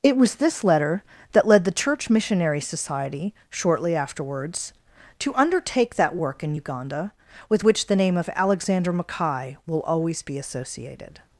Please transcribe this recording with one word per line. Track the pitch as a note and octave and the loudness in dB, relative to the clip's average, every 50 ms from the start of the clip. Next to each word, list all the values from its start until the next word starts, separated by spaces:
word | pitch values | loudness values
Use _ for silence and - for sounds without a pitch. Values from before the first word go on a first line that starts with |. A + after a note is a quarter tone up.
| - | 4
It | C#4 C4 | 4 6
was | C4 B3+ - - | 6 4 4 4
this | - C#4 E4 - - - | 0 0 0 0 0 2
letter | G3 D#3+ D3+ D3 D3 E3 G3+ _ _ - - - _ - | 4 4 4 2 0 -2 -4 _ _ -20 -20 -20 _ 2
that | A3 - | 2 6
led | G#3+ G#3 G3+ E3+ | 8 6 6 6
the | G3 F3 | 2 -2
Church | - - C#4 D4 D4 - - | -2 -2 -2 -2 -2 2 2
Missionary | A3 A3 - - G#3+ F3+ E3+ D#3 D3 D3 | 2 2 4 2 0 2 2 0 0 -2
Society, | - - - D3+ - - D3+ C#3 C#3 C3+ C#3 C#3+ E3+ G#3 - _ _ _ | -4 -6 -8 -8 -6 -4 -4 -4 -4 -6 -6 -6 -8 -8 -10 _ _ _
shortly | - - - E3+ E3 - D#3+ F3 E3 | -12 -2 2 2 2 2 0 -2 0
afterwards, | D#3 C#3 - - - C#3+ C3+ C#3 C3+ C3+ D#3+ F3 - - - _ _ _ _ _ - - - _ _ | -2 -2 -4 -6 -8 -8 -6 -6 -6 -8 -6 -8 -8 -10 -10 _ _ _ _ _ -20 -20 -20 _ _
to | - C#4 - | -6 -2 2
undertake | C4 C#4 E4+ F#4 F4+ - - - B3+ A#3 A#3+ - | 2 2 4 2 0 -2 -2 0 0 0 0 2
that | - E3+ D3+ - | 0 0 0 0
work | E3+ D#3+ C3+ C#3 - | -4 -4 -4 -4 -6
in | - D3+ | -6 -4
Uganda | D3+ D3+ - - C3+ B2 B2+ C3+ C#3 D3 F3 G#3 _ _ _ _ - - - _ | -4 -4 -6 -8 -8 -8 -8 -8 -6 -6 -6 -8 _ _ _ _ -20 -20 -2 _
with | G#3+ G3 F#3+ | 0 4 4
which | A3 G#3+ - - | 4 4 4 0
the | - G3+ | 0 2
name | F#3+ F#3+ F#3 F3+ | 2 4 2 2
of | F3 E3 - - | 0 -2 -2 -2
Alexander | - F#3+ G3 G3+ E3+ - - F#3+ F#3 F3 F3+ | -2 0 0 0 0 0 0 0 0 0 0
Mackay | F3 F3 F3 - - - F3 D#3 C#3 B2+ B2+ C3 C#3 - _ | -2 -2 -4 -6 -6 -4 -2 -2 -2 -4 -8 -10 -14 -14 _
will | E3 D#3+ D#3 | -4 -4 -4
always | - - E3 E3 E3 E3 E3 - | -2 0 -2 0 0 -2 -4 -6
be | - - C#3 | -8 -8 -8
associated. | C#3 C#3+ - - B2+ B2+ - - B2+ A#2 C3+ C3+ C3 - - - - _ _ _ | -8 -8 -8 -8 -8 -8 -8 -12 -14 -14 -14 -14 -16 -18 -18 -20 -20 _ _ _